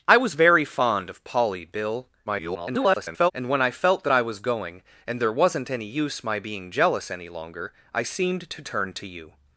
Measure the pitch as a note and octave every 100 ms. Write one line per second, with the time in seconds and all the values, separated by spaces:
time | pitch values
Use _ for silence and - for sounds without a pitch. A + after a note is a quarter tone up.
0 | - A#3 B3 C#3+ E3 E3+ C#3+ - B2 G2+
1 | F2 - - B2+ A#2 F#2 E2 G#2 G#2+ A#2+
2 | B2+ _ - G2+ E2 F2+ F2 F3 C4+ G#2
3 | - E2 F3 B2+ B2 C#3 B2+ - F#3 F#3
4 | D3 B2+ A#2 G2+ A2+ A#2 F2 F2+ _ -
5 | - A#2+ A2+ A#2 F3 D#3+ B2+ B2+ G#2+ C#3
6 | D3 - A2+ G#2 G#2+ G#2 F2+ G#2 F3 A2+
7 | - F2+ E2+ E2+ D#2+ E2+ F#2 _ _ -
8 | A#2+ - F3+ F#3 - - D3 A2 F#2+ F2+
9 | G2+ F2 D#2+ _ _